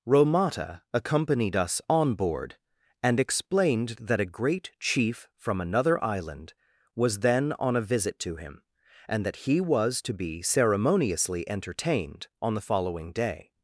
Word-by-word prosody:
Romata 145 - +3
accompanied 140 - +1
us 90 -3 +1
on 155 -6 +3
board, 90 -4 -4 0.5
and 125 +1 +3
explained 135 -4 +2
that 115 0 0
a 105 - +2
great 130 - -3
chief 120 -3 0
from 100 -5 -3
another 125 - +2
island 85 -9 -5 0.4
was 115 -3 +1
then 125 +7 +3
on 130 -2 0
a 120 - +3
visit 115 0 -1
to 85 -2 -5
him, 80 0 -15 0.4
and 110 -1 -2
that 100 - -6
he 150 +6 +4
was 125 -8 +1
to - - -4
be 85 -4 -7
ceremoniously 105 - +2
entertained 100 - -3
on 110 0 -1
the 105 - -3
following 85 -4 -3
day. 115 +2 -4
115 Hz, 145 wpm, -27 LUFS, 95-135 Hz, 0.5 s, he